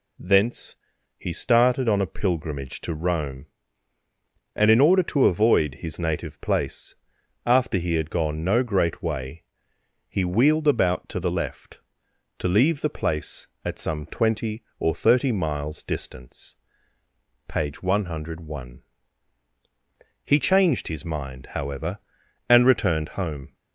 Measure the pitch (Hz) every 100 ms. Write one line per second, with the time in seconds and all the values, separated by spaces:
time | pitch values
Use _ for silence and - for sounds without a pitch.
0 | _ _ 90 98 113 - - - _ _
1 | _ _ 92 82 - 117 123 127 117 101
2 | 92 - 98 82 76 71 67 - - 78
3 | 87 85 71 67 71 _ _ _ _ _
4 | _ _ _ _ _ - 107 113 147 185
5 | 170 143 117 87 113 98 76 69 82 -
6 | 82 78 78 - - 95 69 - - _
7 | _ _ _ _ 120 127 - 95 87 82
8 | 76 87 78 78 85 113 123 98 85 -
9 | 85 69 65 82 _ _ _ _ _ _
10 | _ 101 90 95 143 156 147 120 90 90
11 | - 95 87 90 69 - - - _ _
12 | _ _ _ _ 92 95 147 151 147 -
13 | 92 78 - - - _ 90 - 92 76
14 | 76 - 110 110 110 107 _ _ 80 -
15 | 110 123 135 104 80 73 73 76 - 85
16 | - 62 64 - - _ _ _ _ _
17 | _ _ _ _ - 92 76 - 92 101
18 | 90 80 78 82 78 73 62 64 _ _
19 | _ _ _ _ _ _ _ _ _ _
20 | _ _ - 147 - 190 185 139 - 78
21 | 78 78 67 65 - - 69 69 82 101
22 | _ _ _ _ _ 123 123 127 95 80
23 | 78 - 87 71 67 _ _